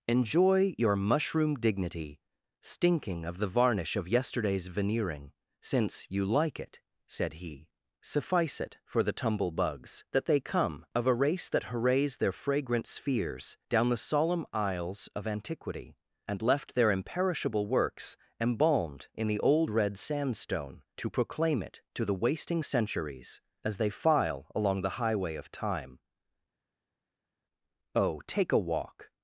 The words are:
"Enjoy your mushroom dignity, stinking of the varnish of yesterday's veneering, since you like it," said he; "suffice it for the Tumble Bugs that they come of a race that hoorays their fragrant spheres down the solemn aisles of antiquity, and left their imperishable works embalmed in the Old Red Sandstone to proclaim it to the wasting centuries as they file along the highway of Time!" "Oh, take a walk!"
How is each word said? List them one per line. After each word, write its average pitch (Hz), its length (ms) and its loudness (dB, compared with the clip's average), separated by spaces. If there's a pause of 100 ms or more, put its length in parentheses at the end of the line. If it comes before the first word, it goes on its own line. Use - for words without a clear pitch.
"Enjoy 180 680 4
your 107 180 4
mushroom 147 600 2
dignity, 92 640 -2 (420)
stinking 107 640 0
of 87 120 -4
the 101 100 0
varnish 107 480 2
of 90 120 -2
yesterday's 101 600 0
veneering, 92 680 -2 (280)
since - 480 0
you 98 160 0
like 139 340 0
it," - 220 -12 (260)
said 82 260 -2
he; 78 360 -12 (320)
"suffice - 580 0
it - 240 -8
for 117 200 0
the 98 100 2
Tumble 101 380 0
Bugs 78 600 -2
that - 140 0
they 147 140 2
come 92 480 -2 (100)
of 120 100 0
a 127 80 4
race 143 360 0
that - 140 0
hoorays 127 540 0
their 98 140 2
fragrant 135 540 -2
spheres 85 720 -2 (100)
down 117 220 4
the 120 80 2
solemn 165 560 0
aisles 95 600 -2
of 101 140 -4
antiquity, 92 680 -6 (300)
and 101 160 -4
left 127 340 0
their 113 160 6
imperishable 107 760 0
works 104 500 -2 (240)
embalmed 117 760 0
in 107 140 -2
the 107 120 0
Old 151 300 4
Red 104 300 0
Sandstone 107 840 -4 (140)
to 113 120 -4
proclaim 135 540 0
it - 180 -12 (140)
to 117 100 0
the 98 100 2
wasting 151 460 0
centuries 80 800 -2 (240)
as 104 140 -2
they 107 120 0
file 92 640 0
along 98 280 2
the 92 200 -2
highway 98 340 0
of 76 160 -10
Time!" 73 480 -4 (2000)
"Oh, 87 300 2
take - 260 0
a 123 60 4
walk!" 82 520 -4 (120)